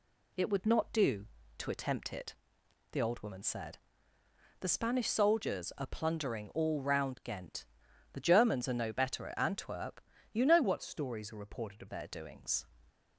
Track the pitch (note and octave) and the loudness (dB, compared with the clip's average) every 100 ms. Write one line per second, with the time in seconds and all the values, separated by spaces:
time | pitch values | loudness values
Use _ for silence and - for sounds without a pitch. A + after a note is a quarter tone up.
0 | _ _ _ - F#3 G3 G#3+ A#3 - A3+ | _ _ _ -4 0 2 4 2 2 4
1 | F3 G#2 G#2 - - - - - - C3 | 4 2 -6 -18 -20 -8 -4 -2 -2 -2
2 | - - - - _ _ _ _ _ D3 | -4 -8 -10 -16 _ _ _ _ _ -2
3 | A#2 A#2+ G#2+ F#2+ - G#2 D#2+ - _ _ | 0 -2 -8 -4 -4 -2 -8 -12 _ _
4 | _ _ _ _ - _ F#3 - A#3 B3+ | _ _ _ _ -20 _ 0 2 2 0
5 | A3 - G#3 A3 - G2 F2 - C#3 - | 0 4 4 4 0 -2 -4 -6 -6 -2
6 | D#3+ E3 C#3 A2 G#2+ D#3+ D#3+ D3+ C3+ C#3 | 0 0 -2 -4 -4 0 0 0 2 0
7 | C3+ B2+ - G2 F2+ - - _ - - | 0 -4 -6 -6 -6 -12 -14 _ -20 -20
8 | _ C#3+ D#3+ F3+ A#3+ C3 B2 A#2+ A2+ A2 | _ -4 6 6 6 2 0 -2 -2 0
9 | C3 - F#2 - C#3 G3 - F2+ G#2+ - | -2 -2 -6 0 0 -2 -6 -6 -6 -8
10 | _ - _ G#3+ C4+ E4 A3 D#3 - - | _ -20 _ 0 6 6 6 0 -2 -4
11 | C3+ A2+ G2+ G#2+ G2+ - G#2+ G2+ F#2+ F#2 | -4 -4 -6 -8 -8 -6 -6 -6 -8 -8
12 | D2+ E2+ D#2 - - - - - - _ | -6 -8 -10 -10 -4 -4 -6 -20 -20 _
13 | _ | _